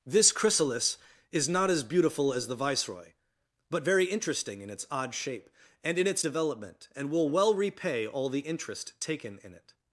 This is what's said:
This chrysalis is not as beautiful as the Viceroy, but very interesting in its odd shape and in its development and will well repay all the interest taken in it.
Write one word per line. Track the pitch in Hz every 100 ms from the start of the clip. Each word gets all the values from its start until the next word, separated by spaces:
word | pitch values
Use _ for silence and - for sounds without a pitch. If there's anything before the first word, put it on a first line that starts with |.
This | - 180 208
chrysalis | - 220 - 147 120 - - - - _
is | 165 139
not | 180 190
as | 170
beautiful | 113 175 160 - 139
as | 127 113
the |
Viceroy, | 127 139 131 - 90 85 _ _ _ _ _ _
but | 165
very | 147 190
interesting | 180 214 165 - - 101
in | 101
its | 101 -
odd | 139 127
shape | - 143 117 - _ - _
and | 156 175
in | 190
its | 185
development | 156 151 160 120 101 - -
and | 135 143
will | 160 156
well | 170 214
repay | 196 202 190 185 123 110
all | 135 135
the | 139
interest | 147 165 - 98 - _
taken | - 156 113 98
in | 98
it. | 85 _ _ _